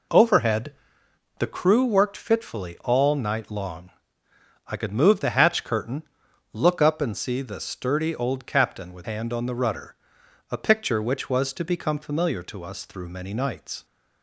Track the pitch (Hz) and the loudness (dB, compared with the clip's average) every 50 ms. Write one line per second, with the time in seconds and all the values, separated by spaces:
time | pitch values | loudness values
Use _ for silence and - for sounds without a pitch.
0 | _ _ - 175 233 226 - 156 98 95 101 110 123 - _ _ _ _ _ _ | _ _ 6 6 8 8 4 4 4 2 0 0 -4 -8 _ _ _ _ _ _
1 | _ _ _ _ _ _ _ _ 123 - - - - 180 208 247 262 247 214 190 | _ _ _ _ _ _ _ _ -4 -4 -4 0 4 4 4 4 4 4 4 2
2 | 202 202 - - - - 226 226 - - - 107 92 87 87 - - 123 120 131 | 2 2 -2 -18 0 0 0 0 0 -8 -6 -6 -6 -6 -8 -6 0 2 4 4
3 | 139 143 151 147 113 107 110 113 107 - 107 104 98 92 82 82 90 92 _ _ | 4 4 2 2 0 0 -2 -2 -4 -6 -6 -4 -4 -4 -6 -8 -14 -18 _ _
4 | _ _ _ _ _ _ _ _ _ _ _ _ _ - - - - 98 101 113 | _ _ _ _ _ _ _ _ _ _ _ _ _ -8 -6 -4 -4 -4 0 4
5 | 147 190 214 - - 123 - 131 147 175 - - - - 120 107 - 127 127 151 | 4 4 4 4 0 0 4 4 4 4 2 -2 -4 -2 -4 -2 -2 -4 -6 -6
6 | - _ _ _ _ _ _ _ _ _ - 107 131 175 175 - 151 156 156 - | -8 _ _ _ _ _ _ _ _ _ -4 2 2 2 4 4 2 2 2 0
7 | 151 117 101 - - - 123 131 135 113 101 87 - - - _ - 123 139 151 | -4 -4 -4 -6 -4 -4 -4 -4 -4 -6 -8 -8 -8 -10 -10 _ -2 -2 -2 0
8 | 160 160 160 - 120 123 135 131 - - - 139 127 - - - 90 90 90 90 | -2 -4 -4 -2 -2 -2 -2 -4 -6 0 2 2 2 2 -2 -12 -12 -12 -12 -10
9 | 87 110 107 107 113 117 120 117 120 123 123 120 127 113 95 - - - - _ | -8 -6 -4 -4 -2 -2 -2 -2 -2 -4 -2 0 0 0 0 -2 -8 -16 -20 _
10 | _ _ _ _ _ _ _ _ _ _ 127 - - - 220 - - - 120 107 | _ _ _ _ _ _ _ _ _ _ -8 -4 2 2 2 2 2 -2 -2 0
11 | 107 117 135 - - - 127 127 139 135 - - 165 - 175 175 - 156 151 143 | 0 -2 -4 -4 -2 -2 0 0 0 -2 -4 -6 -2 -4 -2 -2 0 -2 -2 -2
12 | - - 147 156 175 170 123 90 87 - - 98 85 87 95 - - - - 92 | -4 -4 -2 -2 0 0 -2 -4 -6 -8 -10 -10 -10 -8 -10 -10 -12 -10 -10 -10
13 | 90 85 87 92 92 98 101 117 135 135 90 - _ - - - - _ _ _ | -8 -8 -8 -8 -6 -4 -2 -2 -2 -2 -4 -6 _ -14 -14 -14 -14 _ _ _
14 | _ _ _ _ | _ _ _ _